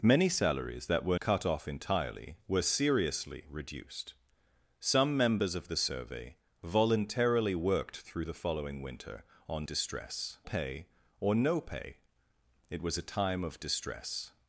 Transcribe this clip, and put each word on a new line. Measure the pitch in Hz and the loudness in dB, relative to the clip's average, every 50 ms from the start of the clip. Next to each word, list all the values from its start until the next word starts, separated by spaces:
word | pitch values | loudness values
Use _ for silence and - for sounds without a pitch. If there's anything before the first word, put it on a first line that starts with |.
| 98 | 8
Many | 113 127 156 185 185 | 8 8 8 6 4
salaries | 175 - 101 82 71 65 64 60 60 64 - | 2 4 2 2 2 2 -2 -6 -8 -8 0
that | - 85 73 - | 0 0 2 4
were | 90 90 90 | 2 0 2
cut | - 113 104 92 - | 2 2 0 2 2
off | 90 80 73 - | 0 0 0 -2
entirely | - 71 69 - - 98 90 73 60 53 52 58 60 - - _ | -8 -8 -8 -2 0 0 0 0 -4 -6 -10 -12 -14 -16 -16 _
were | - 95 92 | 0 0 2
seriously | 82 - - - 143 147 139 117 87 73 65 - - 73 67 62 - 71 | 2 2 0 2 2 4 4 4 2 2 0 -4 -8 -8 -12 -12 -12 -8
reduced; | 71 78 71 - 78 64 - - - - - - - _ _ _ _ _ _ _ _ _ _ _ _ _ | -8 -8 -8 -8 -10 -12 -12 -10 -12 -12 -12 -12 -16 _ _ _ _ _ _ _ _ _ _ _ _ _
some | - - - 135 135 147 147 | -2 2 4 4 4 4 4
members | 135 127 117 113 98 101 90 85 | 4 4 4 4 4 2 0 0
of | 87 - | -4 -4
the | - 85 | -4 -2
Survey | 76 - - 71 64 62 57 60 60 62 62 - _ _ _ _ _ | -2 -2 -2 -2 -4 -6 -6 -8 -10 -10 -12 -16 _ _ _ _ _
voluntarily | - 85 90 110 110 113 113 110 104 - - 123 123 120 120 117 110 104 92 | -10 2 4 4 6 6 4 2 2 -2 0 2 2 4 4 4 2 2 0
worked | 85 82 95 95 80 65 - - | 2 2 2 2 2 0 -2 -10
through | - - - - 82 80 | -16 -16 -8 -6 -4 -4
the | 80 80 | -4 -6
following | - - 87 80 78 73 71 71 69 | -4 -2 -2 -2 -2 -2 -4 -6 -6
winter | 67 65 64 - - - 50 53 - _ - - _ - | -8 -8 -10 -10 -12 -12 -12 -14 -16 _ -20 -20 _ -6
on | 80 76 76 | -4 -4 -4
distress | - 73 - - - - 60 55 - - - - - - _ | -4 -2 -4 -4 -2 -6 -8 -8 -8 -8 -8 -8 -10 -10 _
pay | _ - - 90 71 67 67 69 - _ _ _ _ _ _ _ | _ -4 -2 -2 -2 -2 -6 -8 -12 _ _ _ _ _ _ _
or | 98 101 107 | 0 2 4
no | 113 123 147 175 160 | 4 4 2 2 0
pay. | - - 80 65 - - 65 _ _ _ _ _ _ _ _ _ _ _ _ _ _ _ | -2 -4 -8 -8 -8 -10 -14 _ _ _ _ _ _ _ _ _ _ _ _ _ _ _
It | 90 85 78 | -8 -4 -2
was | 85 80 87 | -2 -2 -2
a | |
time | - - - 107 98 95 92 92 90 | -6 -4 -2 -2 0 0 0 -2 -2
of | 80 - - | -4 -6 -8
distress. | - - - - - - 58 57 - - - - - - _ _ _ | -6 -4 -4 -4 -4 -6 -8 -8 -10 -10 -10 -10 -10 -12 _ _ _